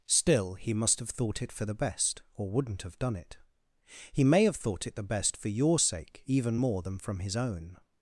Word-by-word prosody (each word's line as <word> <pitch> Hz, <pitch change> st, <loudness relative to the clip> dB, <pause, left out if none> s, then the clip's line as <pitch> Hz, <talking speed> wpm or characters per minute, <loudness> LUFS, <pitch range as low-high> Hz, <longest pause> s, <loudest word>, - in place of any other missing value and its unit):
"Still 95 Hz, -1 st, +4 dB
he 115 Hz, +4 st, -5 dB
must 110 Hz, -1 st, +4 dB
have 120 Hz, -2 st, -9 dB
thought 115 Hz, -4 st, -3 dB
it 125 Hz, -, -7 dB
for 110 Hz, -, -6 dB
the 105 Hz, 0 st, -5 dB
best, -, -, 0 dB
or 100 Hz, -2 st, -7 dB
wouldn't 110 Hz, -4 st, -3 dB
have 90 Hz, -2 st, -14 dB
done 125 Hz, -3 st, -2 dB
it. 85 Hz, -6 st, -15 dB, 0.7 s
He 140 Hz, -, +2 dB
may 165 Hz, +10 st, +7 dB
have 210 Hz, -, +3 dB
thought 105 Hz, -7 st, -4 dB
it -, -, -10 dB
the 110 Hz, -, -7 dB
best 100 Hz, 0 st, 0 dB
for 110 Hz, -, -6 dB
your 150 Hz, +10 st, +3 dB
sake -, -, +1 dB
even 125 Hz, -4 st, +1 dB
more 120 Hz, -8 st, 0 dB
than 95 Hz, +1 st, -8 dB
from 95 Hz, 0 st, -7 dB
his 100 Hz, +3 st, -4 dB
own." 90 Hz, -8 st, -5 dB
110 Hz, 225 wpm, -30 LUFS, 95-125 Hz, 0.7 s, may